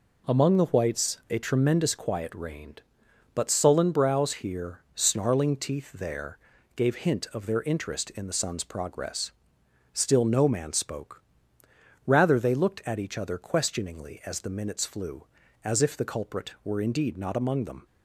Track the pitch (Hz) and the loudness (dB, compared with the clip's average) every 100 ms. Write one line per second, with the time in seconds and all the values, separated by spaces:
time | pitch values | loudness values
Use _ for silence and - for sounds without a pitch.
0 | _ _ - 131 156 190 165 123 117 113 | _ _ 0 4 6 6 4 4 4 0
1 | - - _ 113 - 131 139 165 156 - | -4 -6 _ -6 0 2 4 4 0 -2
2 | - 90 85 - 82 76 73 - _ _ | -4 -4 -6 -8 -10 -10 -16 -20 _ _
3 | _ _ _ - 113 - 147 147 175 151 | _ _ _ -4 0 4 6 6 4 4
4 | 135 135 143 - 101 90 87 90 _ - | 2 2 0 -2 -6 -6 -8 -10 _ -2
5 | - 110 104 131 147 135 - 139 - 98 | 0 0 2 2 2 -2 -4 -6 -8 -10
6 | 90 71 71 - _ _ _ - 123 - | -8 -6 -10 -14 _ _ _ 2 2 2
7 | 175 110 - 113 98 110 147 156 - 76 | 0 0 -2 -8 -2 -2 0 -2 -2 -6
8 | - - 98 - 90 85 - 101 90 - | -8 -8 -6 -4 -4 -6 -8 -6 -6 -6
9 | 67 - - _ _ _ _ _ _ - | -8 -6 -10 _ _ _ _ _ _ -6
10 | - 131 113 123 143 101 78 73 - 76 | 4 4 4 4 4 2 -2 -6 -4 -10
11 | - - _ _ _ _ _ _ _ _ | -12 -20 _ _ _ _ _ _ _ _
12 | - 139 175 127 120 127 151 - - 107 | 4 6 6 6 4 2 0 -2 -6 -4
13 | 98 - 92 90 - 165 - - 92 82 | -4 -6 -6 -6 -2 -2 0 -4 -6 -10
14 | 73 - - 85 - 98 104 - - 107 | -14 -12 -10 -8 -6 -4 -4 -6 -8 -6
15 | 90 67 - _ _ _ 110 113 139 - | -8 -8 -16 _ _ _ -2 0 0 0
16 | 120 117 104 98 - - 104 104 107 127 | -6 -4 -6 -8 -8 -12 -6 -2 -2 -2
17 | 139 90 95 120 127 135 92 65 _ _ | -4 -4 -4 -2 -2 -2 -6 -10 _ _